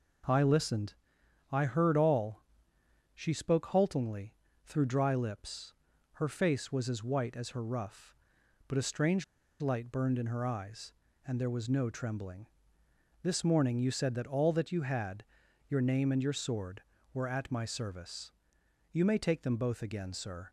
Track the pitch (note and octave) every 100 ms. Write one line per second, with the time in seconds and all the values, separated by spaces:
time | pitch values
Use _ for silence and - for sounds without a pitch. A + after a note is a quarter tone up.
0 | _ _ - C3 C#3+ D#3 - A2 G#2 -
1 | _ _ _ _ _ C3+ C#3+ C3 E3+ D3+
2 | D#3+ C3 G#2+ A2 _ _ _ _ _ _
3 | _ - - D3 - E3 - F#3+ G3 C#3+
4 | A#2 G#2 G2+ _ _ _ - D#3 C3 C3+
5 | C3+ C3 A#2 G2+ - - - _ _ _
6 | _ - D3+ - F#3 C3 - C3+ A#2+ A#2
7 | A#2 C#3 A#2 A#2+ A#2+ B2 A2+ B2 G2 -
8 | - _ _ _ _ _ _ C3 B2 -
9 | D#3 F#3+ - _ _ _ C#3+ A#2+ A#2+ C3
10 | C3 B2+ A#2+ A#2+ B2 A2+ F#2+ A2 - _
11 | _ _ - B2 B2 A#2+ A2+ C3+ A#2+ -
12 | A#2+ G#2+ F#2+ F#2 A2+ _ _ _ _ _
13 | _ _ F3 F3 E3+ D#3+ C3 A#2+ B2+ -
14 | C#3 A#2 A#2+ C#3 D#3 D#3+ D#3+ F3 C3+ B2+
15 | G2+ G2 - _ _ _ _ C#3 B2+ C3
16 | C3+ C3 C3+ C#3 - A2 F#2 F#2+ _ _
17 | _ C3 B2+ C3 - B2 A2+ - G#2+ F2+
18 | E2+ - - _ _ _ _ _ _ D#3+
19 | F#3 G#3+ - E3 C3 A#2 B2 A#2 G#2+ G#2
20 | F#2+ F#2 G#2 F2 F#2